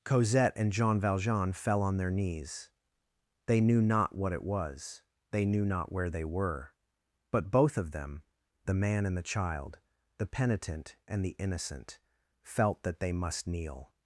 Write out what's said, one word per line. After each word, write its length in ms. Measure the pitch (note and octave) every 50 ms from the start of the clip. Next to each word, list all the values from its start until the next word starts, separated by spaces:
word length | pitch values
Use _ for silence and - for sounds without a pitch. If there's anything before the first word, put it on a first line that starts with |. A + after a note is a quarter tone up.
| _
Cosette 500 | - C3 B2 A#2 G#2 A#2 C3 B2+ G#2+ -
and 160 | - A2 G#2+
Jean 280 | F#2+ A2+ A#2 A2 A2 G#2
Valjean 540 | G2 G2+ G2 F#2+ F#2+ A#2 A2+ G#2 F#2 F#2+ F2+
fell 280 | - - A2+ G#2 G2+
on 160 | G2 F#2+ F#2+
their 140 | F#2+ F#2 F#2
knees. 600 | F#2 G2 G2+ F2+ E2+ D#2 C#2+ - - - - _ _ _ _ _ _ _ _ _ _ _ _ _ _ _ _
They 160 | - A#2 A2+
knew 200 | A2 A2+ A#2 A#2
not 340 | A2 A2 A2 A2 G#2 - -
what 180 | F#2+ G2 F#2+ F2
it 100 | C#2+ -
was, 600 | F#2 G2+ G2 E2+ D2+ C#2 C2+ - - - - _ _ _ _ _ _
they 140 | - G#2 G2+
knew 200 | G2+ G2+ G#2 G#2
not 260 | G2+ F#2+ F2+ E2 -
where 180 | F#2 F#2 F2+ F2
they 160 | D#2+ E2 D#2+
were; 480 | D#2 E2 F#2 G2 F2+ D#2 C#2 C2+ - _ _ _ _ _ _ _ _ _ _ _ _
but 200 | - A2+ D#2+ G2
both 260 | A2+ C3 D3 D3+ -
of 140 | - F2+ D#2
them, 320 | D2 D#2 C#2+ C#2+ C#2+ D2+ - _ _ _ _ _ _ _ _
the 80 | - F#2+
man 320 | F#2+ G2+ G#2 G#2 G#2 G2+
and 120 | F#2+ F#2
the 40 | F2+
child, 580 | E2+ - - A2 F#2+ F2 D#2+ C#2+ C#2 C#2 - - _ _ _ _ _ _ _
the 80 | - A2
penitent 680 | - - - B2+ A#2+ A2+ F#2+ - - D#2+ D#2 D#2 - - _ _
and 160 | - G#2 G2+ F#2
the 120 | F2+ - -
innocent, 600 | F#2+ G2 F2+ E2+ - - D2 C2 - - - _ _ _ _ _ _ _ _ _
felt 420 | _ - - - A2 G#2 F#2+ _ -
that 160 | F2+ E2 _
they 120 | F#2+ F2+
must 360 | F2+ F2 F2 E2+ - - -
kneel. 440 | F2 F2 E2+ E2 D2+ C2+ C2 C2+ _ _ _ _